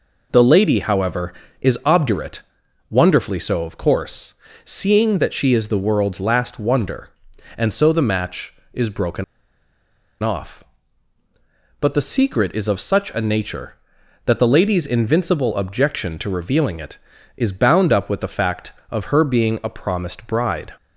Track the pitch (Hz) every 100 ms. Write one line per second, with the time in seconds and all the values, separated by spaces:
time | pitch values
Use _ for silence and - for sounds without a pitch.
0 | _ _ _ 123 123 170 196 110 - 101
1 | 92 90 87 - - _ 131 123 143 175
2 | 131 90 69 - _ _ _ _ _ 113
3 | 170 147 - 92 - 92 82 - 156 107
4 | - - - _ - - - - 190 208
5 | 220 196 135 - 135 117 107 104 101 104
6 | 101 95 98 120 123 - 107 131 92 78
7 | - _ - - - - 113 - 151 160
8 | 123 92 90 - - _ _ - 113 104
9 | 90 - 95 _ _ _ _ _ _ _
10 | _ _ 113 85 - - _ _ _ _
11 | _ _ _ _ _ _ _ _ 143 143
12 | - - 262 120 95 107 104 95 - 196
13 | 196 120 110 110 104 - 64 _ _ _
14 | _ _ - 117 120 143 202 196 147 117
15 | 110 165 175 160 123 101 95 98 143 -
16 | 87 82 107 92 85 143 131 82 78 -
17 | _ _ _ - 113 95 123 170 180 107
18 | - 101 - - 92 87 - - _ 110
19 | - 147 151 123 113 110 113 - - 90
20 | 87 - - 113 120 80 - - _